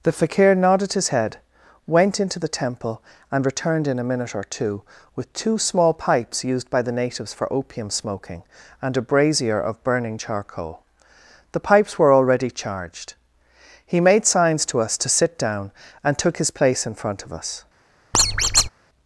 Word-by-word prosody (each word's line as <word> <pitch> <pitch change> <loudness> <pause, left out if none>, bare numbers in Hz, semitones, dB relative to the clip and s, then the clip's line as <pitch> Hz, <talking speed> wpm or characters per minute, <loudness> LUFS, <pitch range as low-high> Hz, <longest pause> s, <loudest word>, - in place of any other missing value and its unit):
"The 165 - +3
fakir 195 +4 +4
nodded 190 +1 +3
his 195 -3 +1
head, 110 -2 -2 0.5
went 180 +6 +3
into 190 -2 -2
the 160 - -3
temple, 120 -6 -6 0.3
and 135 -1 -1
returned 155 +3 -1
in 130 -3 -2
a - - -4
minute 125 -1 -4
or 100 - -6
two 100 0 -6 0.3
with - - -9
two 220 0 -2
small 170 -5 +3
pipes 120 -7 -1
used 125 -1 -4
by - - +2
the 125 0 -5
natives 125 -2 -5
for - - -6
opium 125 -5 -6
smoking, 95 -5 -6 0.4
and 135 0 -4
a - - +1
brazier 140 -3 +2
of 110 - -6
burning 120 -3 -2
charcoal. 100 -7 -9 0.7
The - - -4
pipes 205 0 +3
were 140 - +6
already 130 -1 +4
charged. 95 -7 -9 0.7
He 175 - 0
made 190 +5 +6
signs 165 -6 +4
to - - -1
us 110 -2 0
to - - -1
sit 165 +6 +3
down, 105 -6 -4 0.3
and 145 0 +1
took 175 +1 0
his 165 - 0
place 130 -1 +1
in 115 - -7
front 100 -1 -7
of - - -19
us. - - -8
130 Hz, 170 wpm, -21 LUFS, 110-165 Hz, 0.7 s, were